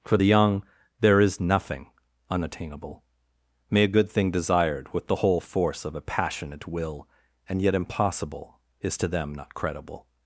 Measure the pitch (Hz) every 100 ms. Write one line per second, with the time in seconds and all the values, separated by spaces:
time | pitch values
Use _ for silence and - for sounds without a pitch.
0 | - 104 98 107 104 101 - _ _ _
1 | 110 101 101 - 87 98 - 67 - _
2 | _ _ _ 90 78 - 80 71 - -
3 | _ _ _ _ _ _ _ 104 104 104
4 | 101 107 92 87 82 90 82 69 69 90
5 | - 95 101 87 - 95 85 - 78 78
6 | - - 85 - 76 73 - 85 80 73
7 | - _ _ _ - 95 98 92 87 -
8 | 101 - 76 73 - _ _ _ 95 -
9 | 87 85 73 73 - - 85 73 73 -
10 | _ _